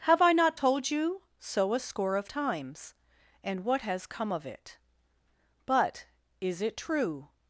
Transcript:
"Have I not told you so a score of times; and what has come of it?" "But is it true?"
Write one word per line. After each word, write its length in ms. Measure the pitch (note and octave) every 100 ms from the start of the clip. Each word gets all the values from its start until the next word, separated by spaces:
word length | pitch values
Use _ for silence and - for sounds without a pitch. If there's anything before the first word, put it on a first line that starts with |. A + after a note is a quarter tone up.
"Have 140 | - E4
I 140 | F4
not 240 | E4+ E4
told 360 | - C4 C#4 C4
you 320 | D4 D#4+ F#4+ _ _
so 340 | - - F#3+
a 60 | B3
score 340 | - - F#3+
of 160 | G3 G3
times; 640 | C#4+ C#4+ E3 C3 D#3 - _ _ _ _ _
and 220 | G3 F#3+
what 160 | G3+ C4
has 260 | A3 F#3 -
come 240 | - G#3+
of 160 | E3+ C#3+
it?" 320 | G#2+ - - _ _ _ _ _ _ _ _ -
"But 400 | C4 F#3 - - _ _ _
is 180 | F#3 F3
it 160 | A3 -
true?" 540 | - D#4 G#3+ C#3+ C#3+ _